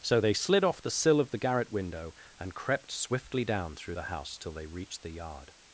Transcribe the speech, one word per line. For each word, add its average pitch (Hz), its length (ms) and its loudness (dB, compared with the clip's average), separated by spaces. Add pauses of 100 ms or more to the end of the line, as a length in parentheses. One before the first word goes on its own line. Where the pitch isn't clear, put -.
So 120 180 6
they 107 140 6
slid 190 300 4
off 175 180 0
the - 80 -6
sill 156 300 6
of 135 120 2
the - 60 -2
garret 127 340 0
window, 85 420 -4 (260)
and 90 160 -8
crept - 360 -2
swiftly - 540 -2
down 92 300 -2
through 87 200 -8
the 87 100 -6
house 76 340 -6
till 82 140 -8
they 78 140 -8
reached 87 360 -10
the 82 100 -10
yard. 80 400 -12 (220)